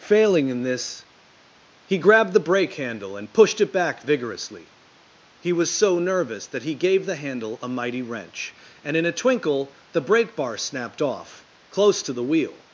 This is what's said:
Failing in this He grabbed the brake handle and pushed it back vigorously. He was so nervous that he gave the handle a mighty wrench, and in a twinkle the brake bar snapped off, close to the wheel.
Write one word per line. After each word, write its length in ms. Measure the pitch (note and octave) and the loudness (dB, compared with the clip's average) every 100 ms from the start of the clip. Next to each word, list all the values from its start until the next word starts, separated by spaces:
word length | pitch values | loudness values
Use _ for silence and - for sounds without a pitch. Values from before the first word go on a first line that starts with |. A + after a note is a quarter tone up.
Failing 480 | - G#3 G#3+ F3 C3+ | 4 4 6 4 2
in 140 | B2 | -2
this 420 | B2+ B2+ - - - _ _ _ _ _ _ _ | -4 -4 -8 -12 -20 _ _ _ _ _ _ _
He 140 | _ F#3 | _ 2
grabbed 340 | E3 A3 G#3 | 6 6 6
the 80 | F#3+ | 2
brake 340 | D#3 F#3+ F3 - | 2 0 0 -4
handle 420 | B2+ A2 G2 G2+ | -8 -8 -10 -12
and 160 | G#2 | -2
pushed 260 | - G3+ - | 6 6 6
it 100 | G3+ | 0
back 320 | F#3+ E3+ B2+ | 0 -2 -4
vigorously. 760 | B2 D3 A#2+ F#2 - G2 E2 _ _ _ _ _ _ _ | -2 -2 -2 -8 -12 -14 -18 _ _ _ _ _ _ _
He 140 | F3 | -2
was 180 | E3+ D#3+ | 0 0
so 280 | - G#3 F3 | 2 2 2
nervous 500 | F3+ F#3 C3+ G#2 - | 0 0 -2 -6 -8
that 140 | B2+ | -8
he 120 | C3+ | -6
gave 300 | C3+ F3+ F#3+ | -2 2 2
the 120 | E3 D#3 | 0 -8
handle 420 | C#3+ B2+ A2 A2 | -6 -6 -8 -8
a 60 | B2 | -6
mighty 340 | B2 B2 B2 | -6 -4 -6
wrench, 540 | A#2+ A2+ F2+ - - - - - | -8 -10 -10 -12 -14 -14 -20 -14
and 140 | D3 D#3+ | -4 -2
in 80 | |
a 80 | E3+ | -2
twinkle 600 | E3+ B3+ B3 D#3+ C#3 C3+ - _ | 0 0 0 0 -2 -4 -12 _
the 80 | E3+ | -6
brake 360 | C#3 A3+ A3+ - | 2 2 2 -4
bar 200 | B2+ G#2 | -6 -6
snapped 460 | - C3+ A#2 - | -8 -8 -10 -4
off, 420 | D3 G2 E2+ - _ _ _ | -4 -4 -12 -20 _ _ _
close 340 | - G#3 - | 2 4 4
to 100 | - | -4
the 100 | B2 | -6
wheel. 400 | B2 D#3+ A2 - _ | 0 0 0 -8 _